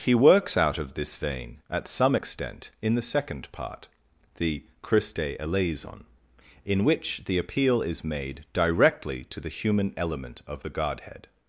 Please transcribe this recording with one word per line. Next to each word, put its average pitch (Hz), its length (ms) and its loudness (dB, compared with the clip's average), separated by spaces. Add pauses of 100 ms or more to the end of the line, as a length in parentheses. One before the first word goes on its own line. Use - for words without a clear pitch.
He 123 120 4
works 165 420 6
out 78 220 2
of 71 160 -6
this 73 200 -6
vein 64 420 -6 (120)
at - 180 -4
some 131 280 4
extent - 580 -4 (100)
in 110 140 2
the 120 80 2
second - 480 -4
part, - 380 -10 (480)
the 80 260 0 (180)
Christe 80 580 0
eleison, 82 640 -2 (600)
in 98 220 2
which - 400 0
the 92 140 2
appeal 127 420 2
is 78 220 -2
made 71 500 -6
directly 85 760 2
to - 80 -10
the 78 100 -8
human 104 480 0
element 67 480 -4
of 71 200 -10
the 78 60 -6
Godhead. 71 600 -6 (200)